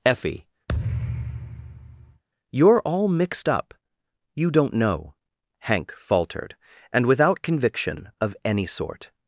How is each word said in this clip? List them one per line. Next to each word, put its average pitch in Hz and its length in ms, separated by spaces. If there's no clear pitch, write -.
"Effie, 120 420
you're 185 300
all 190 280
mixed 175 400
up. - 260
You 165 160
don't 147 220
know" 87 420
Hank 95 320
faltered, - 640
and 120 120
without 143 380
conviction 123 680
of 104 240
any 104 200
sort. - 460